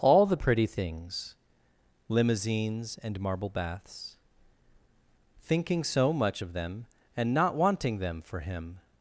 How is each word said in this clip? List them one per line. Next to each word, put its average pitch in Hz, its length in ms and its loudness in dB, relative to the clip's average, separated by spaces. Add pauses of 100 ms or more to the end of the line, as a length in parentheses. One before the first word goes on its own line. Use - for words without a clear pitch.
All 175 240 8
the 196 120 2
pretty 117 300 4
things 85 680 -6 (720)
limousines 110 960 0
and 104 160 -6
marble 95 300 -4
baths - 640 -8 (1300)
thinking 165 380 0
so 139 300 2
much 113 280 0
of 90 100 -8
them, 90 340 -6 (300)
and 117 180 0
not 160 220 2
wanting 156 440 0
them 85 220 -4
for 85 200 -8
him! 87 400 -8 (200)